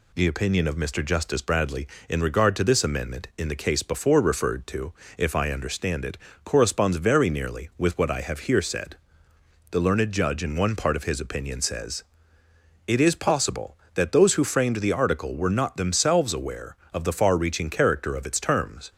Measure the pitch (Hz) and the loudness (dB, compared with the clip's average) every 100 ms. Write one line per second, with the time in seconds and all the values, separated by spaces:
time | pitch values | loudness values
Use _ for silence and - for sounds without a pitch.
0 | _ - 87 73 101 95 80 76 78 - | _ 0 0 2 2 2 0 -2 -4 -4
1 | 73 85 - 67 - 82 76 67 71 - | -2 -2 -2 -6 0 0 0 -4 -8 -14
2 | - 82 82 104 107 98 101 131 76 71 | -4 0 2 4 2 2 2 2 2 -4
3 | 62 62 - - 78 73 - 73 - - | -6 -10 -12 -8 -6 -4 -2 -2 -4 -2
4 | 139 151 92 65 67 62 - 67 69 - | 4 4 4 0 -2 -4 -8 -8 -8 -12
5 | - - 82 80 73 67 - - 95 78 | -20 -4 -2 0 -2 -4 -6 -6 -4 -4
6 | 65 - - - - 147 113 - 98 87 | -6 -12 -20 -20 2 4 4 4 2 2
7 | 95 151 107 73 64 60 73 - 87 - | 2 4 2 0 -4 -8 -14 -2 -2 0
8 | 80 65 - - - 117 - 55 - - | -2 -2 -6 -8 0 0 0 -8 -10 -18
9 | _ _ _ _ _ _ _ 90 87 104 | _ _ _ _ _ _ _ 0 2 2
10 | 107 98 78 73 82 76 104 113 - 73 | 0 0 -2 -2 -4 0 0 0 -2 -2
11 | 85 73 71 73 67 64 - 60 57 - | -4 -6 -6 -6 -6 -6 -4 -6 -8 -12
12 | _ _ _ _ _ _ _ _ - 120 | _ _ _ _ _ _ _ _ -2 2
13 | 160 165 - 147 - 60 52 - _ - | 4 2 0 2 0 -4 -10 -16 _ -2
14 | 87 151 196 - 139 135 123 110 101 85 | 2 6 6 4 2 2 0 0 0 2
15 | 120 76 65 67 92 107 135 - 90 90 | 0 0 -4 -2 0 0 -2 -2 -2 2
16 | 147 175 127 69 67 58 57 - _ 92 | 4 4 2 -4 -6 -8 -14 -18 _ -4
17 | 85 - 101 90 85 - 78 - 131 69 | -2 4 4 6 2 -2 -4 2 2 2
18 | 73 67 69 - - 131 52 50 - | -4 -6 -6 -4 0 -2 -2 -10 -18